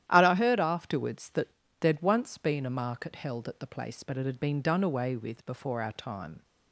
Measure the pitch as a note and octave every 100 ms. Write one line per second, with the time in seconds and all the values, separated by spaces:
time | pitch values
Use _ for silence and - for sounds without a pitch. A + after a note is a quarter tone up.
0 | - F3+ F3+ F3+ A#3 A#3 D#3+ E3+ - C#3+
1 | A#2+ A2+ - - - _ _ _ D#3+ D3+
2 | F3 A3+ - - D#3+ D3 C3 B2+ A#2+ A#2+
3 | - - C#3+ A#2+ A#2 - B2 - A#2 -
4 | - C3 C3+ B2+ D3 D3 D3 F3 F#3+ C3
5 | B2+ B2 A2+ A2+ - B2+ C#3+ A#2+ A2 -
6 | - G2+ D#2+ D2+ _ _ _